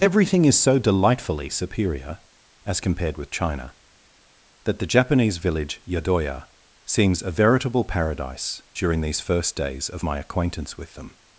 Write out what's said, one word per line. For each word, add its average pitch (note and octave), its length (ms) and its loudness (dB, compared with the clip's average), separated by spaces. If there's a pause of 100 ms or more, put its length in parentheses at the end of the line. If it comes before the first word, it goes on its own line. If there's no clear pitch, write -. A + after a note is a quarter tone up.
Everything F#3 440 4
is C3+ 120 6
so C3+ 220 4
delightfully G2 680 2
superior, D#2+ 720 -4 (440)
as G2 160 -4
compared E2 380 -2
with D2 120 -10
China, D2 440 -4 (880)
that G#2 160 -2
the G#2 60 -2
Japanese A#2+ 540 2
village D#2+ 460 -4
yadoya D#2+ 600 -2 (400)
seems F#2+ 360 2
a F#2 100 -6
veritable A#2 520 2
paradise D2+ 760 -4 (120)
during E2 280 0
these D#2 180 -2
first - 380 -2
days C2+ 320 -6
of F2+ 160 -8
my D2 160 -2
acquaintance E2 580 -4
with - 200 -16
them. D2 220 -16 (220)